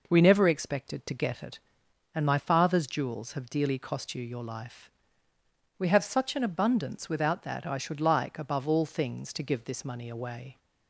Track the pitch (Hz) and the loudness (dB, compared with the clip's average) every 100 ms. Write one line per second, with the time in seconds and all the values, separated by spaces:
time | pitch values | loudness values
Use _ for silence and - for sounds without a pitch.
0 | _ 170 175 202 185 147 - 139 - 139 | _ 8 8 8 6 2 -4 -8 -8 -10
1 | - 127 131 120 120 - _ _ _ _ | -8 -4 -4 -4 -12 -16 _ _ _ _
2 | _ 160 147 143 - 165 175 180 143 - | _ -2 0 0 4 4 6 4 0 -4
3 | 131 113 117 143 120 147 143 131 - 143 | -4 -6 -8 -10 -6 -2 -2 -2 -4 -8
4 | - 135 120 120 117 113 120 - - _ | -6 -10 -8 -10 -10 -10 -12 -18 -20 _
5 | _ _ _ _ _ _ _ _ 185 202 | _ _ _ _ _ _ _ _ 4 4
6 | - 262 262 285 233 165 214 247 131 - | 4 -2 -2 -4 -4 0 0 0 -2 -10
7 | - 151 151 185 - 127 160 139 - 147 | -6 -2 -2 -2 -6 -8 -6 -8 -6 -2
8 | 160 147 - - 147 143 139 160 156 - | 2 2 0 -10 -4 -4 2 0 0 -2
9 | 127 120 131 - 143 127 123 127 139 123 | -4 -6 -10 -10 -4 -4 -4 -8 -8 -10
10 | 120 117 120 120 131 - _ _ | -10 -10 -10 -10 -14 -20 _ _